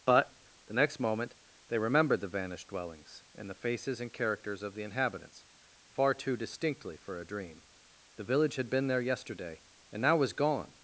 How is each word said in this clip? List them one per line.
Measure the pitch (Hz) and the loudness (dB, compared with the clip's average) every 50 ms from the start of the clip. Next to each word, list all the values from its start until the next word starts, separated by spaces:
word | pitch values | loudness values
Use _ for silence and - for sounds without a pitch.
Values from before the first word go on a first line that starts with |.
| _ | _
But, | - 123 131 143 - - - - - - - - | 6 6 6 6 2 -10 -20 -20 -20 -20 -20 -14
the | - 107 | -4 2
next | 120 143 143 - - | 2 2 2 2 0
moment, | 127 110 110 110 117 113 - - - - - - - | 0 0 2 0 -2 -6 -8 -18 -20 -20 -20 -20 -8
they | - 117 113 | -2 0 0
remembered | 107 113 127 151 160 143 123 92 | 2 4 6 4 6 6 4 2
the | 98 | 0
vanished | 92 90 98 92 92 90 87 - - | -4 -4 -4 -4 -4 -8 -10 -10 -8
dwellings, | 104 92 87 85 80 76 76 - - - - - - | -6 -6 -6 -6 -10 -14 -18 -20 -20 -20 -20 -20 -14
and | - 104 101 | -12 -10 -10
the | 95 | -10
faces | - - 120 120 117 - 139 127 110 | -4 -2 -2 -2 -2 -4 -6 -6 -6
and | 120 117 | -8 -10
characters | - - 120 110 104 - - 104 104 90 101 | -4 -2 0 0 0 -2 -4 -8 -6 -6 -6
of | 101 98 | -8 -6
the | 107 104 | -8 -10
inhabitants, | 104 98 127 131 117 95 87 80 - - - - - - - - - - - - - | -6 -2 -2 -2 0 -2 -6 -14 -16 -20 -20 -20 -20 -20 -20 -20 -20 -20 -20 -20 -10
far | - - 135 135 127 | 0 2 2 2 2
too | - - 143 127 | 0 -2 -4 -2
distinctly | 107 113 104 - - - 160 139 - - 95 80 | -2 -4 -8 -6 -2 -2 -2 -2 -4 -8 -12 -12
for | 76 - - 92 87 | -10 -8 -8 -8 -8
a | 87 | -6
dream. | 85 101 104 95 85 78 78 - - - - - - - - - - - | -6 -6 -6 -6 -8 -12 -18 -20 -20 -20 -20 -20 -20 -20 -20 -20 -20 -12
The | - 104 | -12 -2
village | 104 127 147 156 147 - | 0 2 4 4 2 0
had | - 127 113 | -4 -2 0
been | 127 131 139 | 0 0 2
there | 135 131 127 | 2 0 0
yesterday, | 120 127 131 - - - 107 90 92 85 80 - - - - - - - | 2 0 -2 -2 -4 -10 -8 -8 -8 -8 -8 -12 -16 -20 -20 -20 -20 -10
and | - 107 | -4 0
now | 120 143 165 | 4 4 6
was | 160 139 113 | 4 4 2
gone! | - - 143 151 147 113 78 - - - | 2 2 2 2 2 0 -4 -8 -14 -20